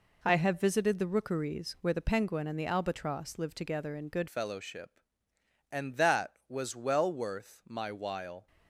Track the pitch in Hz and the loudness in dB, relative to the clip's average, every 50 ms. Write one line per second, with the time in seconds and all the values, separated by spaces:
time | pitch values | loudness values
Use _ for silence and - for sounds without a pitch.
0 | _ _ _ _ - 175 175 165 165 196 185 175 - 196 190 220 196 208 208 185 | _ _ _ _ 2 4 4 6 6 4 4 4 2 4 4 4 2 2 2 2
1 | 190 175 185 214 - - 185 160 151 147 156 160 170 - - - - 175 165 165 | 0 2 2 0 0 0 -2 0 0 -2 -4 -4 -6 -8 -10 -2 0 0 0 2
2 | - - 220 226 214 190 170 156 151 156 156 156 160 - 170 185 175 175 170 - | 2 2 4 4 2 2 0 -2 -2 -2 -2 -2 -2 0 0 2 2 0 -4 -2
3 | - 156 143 151 156 - - - 165 151 - - 170 - 156 151 147 151 147 147 | -4 -4 -4 -4 -6 -10 -6 -4 -6 -6 -4 -8 -6 -4 -4 -4 -4 -4 -6 -6
4 | 151 151 - 175 175 160 - 123 110 104 101 95 - - - 92 87 - _ _ | -8 -4 -2 -2 -2 -2 -2 -4 -2 -2 -4 -6 -8 -10 -12 -12 -12 -14 _ _
5 | _ _ _ _ _ _ _ _ _ _ _ _ _ _ - 139 139 135 123 123 | _ _ _ _ _ _ _ _ _ _ _ _ _ _ -6 -4 -4 -4 2 4
6 | 160 170 147 113 95 - _ _ _ _ 127 135 131 117 123 120 117 131 139 147 | 6 6 6 4 2 -4 _ _ _ _ -6 -4 -4 -4 -6 -4 0 2 4 4
7 | 165 185 170 131 117 104 98 101 104 - - - _ - 113 113 110 104 104 98 | 4 2 0 -2 -4 -4 -4 -8 -10 -16 -20 -20 _ -10 -8 -6 -6 -6 -6 -4
8 | 101 101 98 95 92 90 87 92 101 _ _ _ _ | -4 -4 -4 -4 -6 -8 -12 -12 _ _ _ _ _